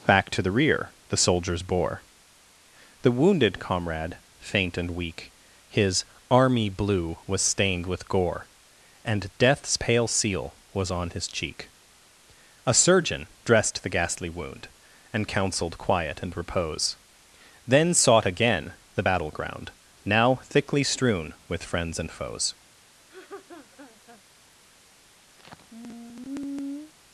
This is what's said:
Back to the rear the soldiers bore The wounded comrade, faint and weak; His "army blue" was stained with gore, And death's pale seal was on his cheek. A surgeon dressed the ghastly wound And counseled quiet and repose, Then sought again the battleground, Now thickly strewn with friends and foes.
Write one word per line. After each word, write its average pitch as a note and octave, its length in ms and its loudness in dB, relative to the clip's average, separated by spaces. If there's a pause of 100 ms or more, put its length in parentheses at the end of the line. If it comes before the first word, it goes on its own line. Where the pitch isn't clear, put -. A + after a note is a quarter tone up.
Back G2 260 4
to - 100 -2
the F#2 100 0
rear A#2 400 0 (180)
the - 80 -2
soldiers F2+ 440 2
bore F2+ 420 -2 (1000)
The B2+ 100 4
wounded B2+ 480 2
comrade, E2+ 580 -4 (200)
faint F#2 400 -2
and F2 140 -4
weak; E2+ 420 -8 (340)
His G2 380 2 (260)
"army B2 380 4
blue" F#2 480 -2 (100)
was G2 140 -2
stained F#2 440 0
with F2+ 220 -6
gore, F2+ 400 -2 (560)
And G#2 340 -4
death's - 380 4
pale A#2 320 0
seal F#2 480 -2 (180)
was F#2+ 200 -2
on F2 180 -4
his - 160 -8
cheek. - 460 -10 (920)
A B2+ 120 2
surgeon E3 500 4 (180)
dressed - 380 4
the G2 80 -6
ghastly F2 400 -2
wound D#2+ 380 -10 (440)
And G#2+ 140 -2
counseled F2+ 520 -2
quiet E2+ 440 0
and F2+ 140 -8
repose, E2+ 600 -4 (720)
Then D3+ 260 6
sought A#2 340 6
again G#2+ 480 0 (200)
the G#2 100 -2
battleground, D#2 680 -2 (320)
Now A#2 400 4
thickly C#3+ 400 0
strewn F#2 500 0 (140)
with E2+ 160 -6
friends E2+ 340 -4
and D#2+ 140 -6
foes. - 440 -8 (4000)